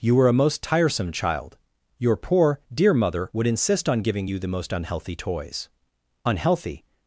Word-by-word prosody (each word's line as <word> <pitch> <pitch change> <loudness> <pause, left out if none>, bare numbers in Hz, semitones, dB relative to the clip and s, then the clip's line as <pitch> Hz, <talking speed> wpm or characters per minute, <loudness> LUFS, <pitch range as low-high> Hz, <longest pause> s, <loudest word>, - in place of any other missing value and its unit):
"You 120 +2 +4
were 130 0 +7
a 120 - +5
most 145 +4 +2
tiresome 150 - +1
child. - - -4 0.4
Your 120 -2 +3
poor, 160 -3 +2
dear 195 - +5
mother 90 - 0
would 115 +1 -1
insist 155 - +2
on 115 - +2
giving 100 -3 -2
you 95 0 -4
the 95 - -6
most 90 -1 -5
unhealthy 85 0 -6
toys." - - -6 0.5
"Unhealthy - - -1
115 Hz, 170 wpm, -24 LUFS, 95-145 Hz, 0.5 s, were